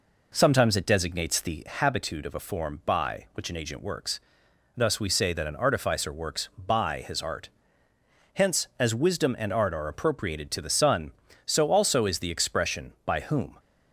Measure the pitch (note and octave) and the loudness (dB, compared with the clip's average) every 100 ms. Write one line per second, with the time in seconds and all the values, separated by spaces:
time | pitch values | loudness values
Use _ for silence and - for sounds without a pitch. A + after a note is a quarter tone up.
0 | _ _ _ - D#3+ C3 A#2 G2+ F2+ G2+ | _ _ _ 4 6 8 6 4 4 2
1 | F2 F2 E2 - - D#2 - - C#3+ B2+ | 2 -4 -2 -2 -4 -8 -10 0 0 0
2 | - D#2+ C#2+ E2+ - F#2 D#2 D2+ - F2+ | -4 -8 -6 -8 -6 -6 -4 -4 0 0
3 | C2+ G#1 - - - E2+ D2+ D2 G2+ D2 | 0 -6 -12 -12 -8 -8 -8 -10 -8 -8
4 | - - _ _ _ _ _ - A2+ - | -6 -8 _ _ _ _ _ -2 0 0
5 | G2 - F#2+ F2 D2+ D2 B2+ A2+ F#2+ D#2+ | 0 2 0 0 -4 0 0 2 0 -2
6 | - D2 D#2+ - - - F#2 A2+ F2+ C#2 | -4 -6 -6 -6 -10 -12 0 0 2 -4
7 | - D#2+ E2 - - _ _ _ _ _ | -6 -6 -6 -8 -12 _ _ _ _ _
8 | _ _ _ - F#3+ - - _ A#2+ A2+ | _ _ _ 0 2 2 -4 _ 0 4
9 | E3+ E3+ D3 A#2+ G#2+ G2 G2+ D#2+ D2+ - | 2 4 0 0 0 2 0 0 -6 -2
10 | D#3+ C#3 F#2 D#2 D2 - D#2 - D3 G2+ | -2 0 -4 -4 -6 -8 -2 2 4 2
11 | D2+ - _ - - - D3+ F#3 G3+ C3+ | -2 -14 _ -14 -2 2 4 4 4 2
12 | G2+ F#2 F2 E2 - F#2+ E2+ - B1+ _ | 2 -2 -4 -2 -2 0 0 -4 -10 _
13 | - E2 - D3 D2+ - _ _ _ | -2 -2 0 -2 -2 -10 _ _ _